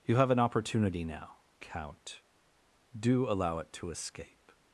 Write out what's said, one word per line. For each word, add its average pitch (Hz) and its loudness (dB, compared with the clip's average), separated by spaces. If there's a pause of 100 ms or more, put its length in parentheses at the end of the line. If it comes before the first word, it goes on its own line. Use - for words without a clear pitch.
You 117 2
have 131 6
an 123 4
opportunity 107 0
now, 78 -12 (160)
Count; - -12 (760)
do 123 2
allow 87 0
it - -10
to - -8
escape." - -12 (220)